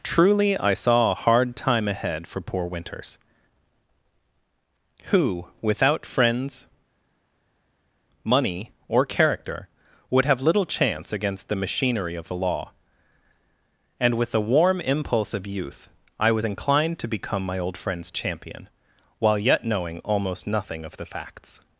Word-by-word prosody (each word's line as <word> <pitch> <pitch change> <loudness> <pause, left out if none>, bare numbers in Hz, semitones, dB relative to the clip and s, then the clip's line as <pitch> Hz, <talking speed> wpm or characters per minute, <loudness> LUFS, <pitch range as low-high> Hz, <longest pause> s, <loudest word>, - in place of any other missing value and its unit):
Truly 200 +3 +4
I 100 - +2
saw 120 +3 +4
a 95 0 -4
hard 120 +1 +4
time 115 -6 +1
ahead 85 -5 -3
for - - -7
poor 90 -2 -4
Winters, 85 -1 -7 1.9
who, 85 -1 +1
without 135 +8 +2
friends, 125 +2 0 1.6
money, 110 -5 +1 0.2
or - - +4
character, - - 0 0.4
would 130 +1 +4
have 135 -3 +2
little 175 +6 +4
chance 140 -9 -1
against 100 -2 -3
the 105 - 0
machinery 95 -2 -1
of 85 0 -9
the 90 - -5
law; 90 0 -3 1.3
and 120 -1 +4
with 120 +1 -1
the 110 - +3
warm 165 +12 +4
impulse 130 - 0
of 100 -2 -5
youth 95 -7 -8 0.3
I 115 +1 +4
was 110 0 -1
inclined 145 +9 +1
to 115 -1 -3
become 100 -1 -4
my 95 0 -3
old 90 0 -4
friend's 90 -2 -3
champion - - -5 0.5
while 110 -1 +4
yet 105 +5 +3
knowing 90 -7 -3
almost 100 -2 -2
nothing 105 -6 -3
of 80 +1 -12
the - - -8
facts. - - -10
110 Hz, 140 wpm, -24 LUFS, 95-130 Hz, 1.9 s, Truly